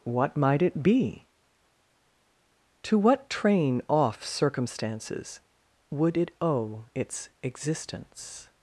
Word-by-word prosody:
What 125 +4 -1
might 145 +2 +3
it 180 - +1
be? 220 +8 +2 1.6
To 220 - +3
what 260 +6 +4
train 160 - +2
off 150 -7 +2
circumstances 120 -6 -4 0.5
would 165 +3 +1
it 175 +1 0
owe 115 -9 -2
its 125 - -5 0.2
existence? 145 +4 -8
145 Hz, 95 wpm, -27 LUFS, 125-175 Hz, 1.6 s, what